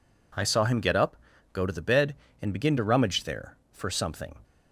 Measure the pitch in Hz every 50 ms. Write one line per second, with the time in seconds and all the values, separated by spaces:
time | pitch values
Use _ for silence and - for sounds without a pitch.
0 | _ _ _ _ _ _ - - 101 - - 117 107 117 127 113 - - 85 98
1 | 131 - - - _ _ _ _ _ _ _ 98 92 92 85 85 78 - 120 143
2 | 143 143 143 - _ _ _ _ - 107 92 92 117 156 151 127 107 101 117 135
3 | 127 98 82 - - 80 67 50 50 - - _ _ _ _ - - 90 - -
4 | 101 85 76 - - - - - - _ _ _ _ _